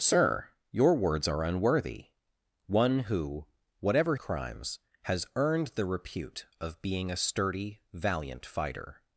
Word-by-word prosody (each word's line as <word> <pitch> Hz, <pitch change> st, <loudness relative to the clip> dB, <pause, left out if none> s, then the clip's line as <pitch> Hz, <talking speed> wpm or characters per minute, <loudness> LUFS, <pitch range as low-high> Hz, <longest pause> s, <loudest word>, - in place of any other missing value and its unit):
"Sir, -, -, +5 dB, 0.2 s
your -, -, +7 dB
words 75 Hz, -1 st, +2 dB
are 75 Hz, +2 st, 0 dB
unworthy 90 Hz, +3 st, +1 dB, 0.6 s
one 120 Hz, +8 st, +4 dB
who, 80 Hz, -, -3 dB, 0.4 s
whatever 155 Hz, -, +4 dB
crimes, 70 Hz, -, -5 dB, 0.2 s
has 90 Hz, -3 st, -1 dB
earned 155 Hz, +4 st, +2 dB
the 110 Hz, -, 0 dB
repute 90 Hz, -1 st, -6 dB
of 85 Hz, 0 st, -7 dB
being 95 Hz, -2 st, -2 dB
a 90 Hz, -, -4 dB
sturdy, 100 Hz, +2 st, 0 dB
valiant 80 Hz, -9 st, -3 dB
fighter. -, -, -6 dB
95 Hz, 125 wpm, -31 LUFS, 80-105 Hz, 0.6 s, your